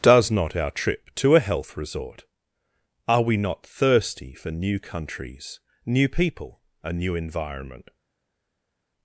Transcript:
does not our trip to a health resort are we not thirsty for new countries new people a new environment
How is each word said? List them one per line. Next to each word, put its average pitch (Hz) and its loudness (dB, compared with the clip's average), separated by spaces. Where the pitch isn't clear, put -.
does 120 8
not 90 0
our 76 -2
trip - -4
to 139 4
a 165 8
health 95 -2
resort 69 -10
are 120 2
we 113 0
not 98 -4
thirsty 113 0
for - -10
new 95 -2
countries 69 -12
new 131 2
people 131 -4
a 82 -6
new 87 -2
environment 73 -8